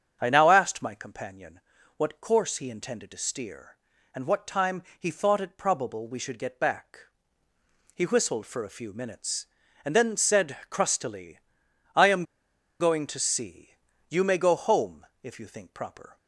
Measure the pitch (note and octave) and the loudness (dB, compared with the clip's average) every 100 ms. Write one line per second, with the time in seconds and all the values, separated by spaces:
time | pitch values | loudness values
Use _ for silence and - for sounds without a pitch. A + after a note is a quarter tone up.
0 | _ _ A#2+ C#3+ D#3 G3 F3 - A#2+ G#2+ | _ _ 4 6 8 8 4 -6 -10 -10
1 | G#2+ - G#2 F#2+ E2+ E2+ _ _ _ _ | -18 -12 -14 -14 -20 -20 _ _ _ _
2 | D3+ - - A3 E3+ - C3 A2 - A2 | -4 -4 2 2 2 -6 -8 -10 -10 -12
3 | G2 F#2 - - A2 C#2 - _ _ _ | -12 -8 -8 -6 -10 -12 -20 _ _ _
4 | _ C3 C3 G3+ - G3 F#3 F#3 - _ | _ -8 -2 -2 -2 -2 -2 -4 -12 _
5 | F3+ - G3+ G#3 F#3+ _ G3 F3 A#2+ A2 | -8 0 0 2 -2 _ -2 0 -2 -6
6 | A2+ B2 C#3 A2+ B2+ _ D3+ G2+ _ - | -8 -8 -8 -8 -8 _ -2 -2 _ -20
7 | - _ _ _ _ _ _ _ _ - | -20 _ _ _ _ _ _ _ _ -4
8 | F3 A#3+ - A#2 G#2 B2+ G2+ - A2+ G2+ | 0 2 0 -6 -6 -10 -10 -10 -12 -10
9 | B2 F#2 - - - _ _ _ C#3+ F#3 | -12 -10 -8 -8 -10 _ _ _ 2 2
10 | A#3 G#3 - G#3 D#3+ B2+ - - F#3 - | 2 0 2 2 2 -6 -10 -2 0 0
11 | B2+ G2+ E2+ D#2 _ _ _ _ _ D#3 | -4 -10 -16 -20 _ _ _ _ _ 4
12 | G3 F#3+ E3+ _ _ _ _ _ E3+ D#3+ | 6 4 -2 _ _ _ _ _ 0 0
13 | C#3+ C3 - - G#2 E2 - _ _ _ | -4 -6 -4 -4 -6 -14 -20 _ _ _
14 | _ D#3+ F#3+ F#3 F3+ E3+ - G3 G2+ D#2 | _ 0 2 4 4 4 4 2 2 -8
15 | - _ - - G#2 - F2 - G#2 - | -20 _ -16 -14 -16 -16 -18 -12 -12 -12
16 | - _ | -20 _